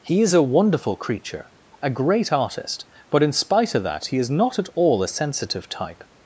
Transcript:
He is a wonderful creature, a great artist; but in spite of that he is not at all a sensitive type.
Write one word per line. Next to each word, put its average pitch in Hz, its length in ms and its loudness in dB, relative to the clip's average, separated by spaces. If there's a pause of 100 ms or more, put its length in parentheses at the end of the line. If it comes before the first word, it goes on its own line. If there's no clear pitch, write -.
He 180 200 2
is 208 120 4
a 175 80 8
wonderful 143 540 2
creature, - 560 -8 (300)
a 143 80 -2
great 156 440 0
artist; - 520 -4 (240)
but 147 120 4
in 151 100 2
spite 208 440 0
of 107 80 0
that 80 240 -6
he 135 100 -2
is 123 120 0
not 196 280 0
at 190 180 -4
all 143 280 4
a 90 40 0
sensitive 123 640 -6
type. 87 340 -10 (220)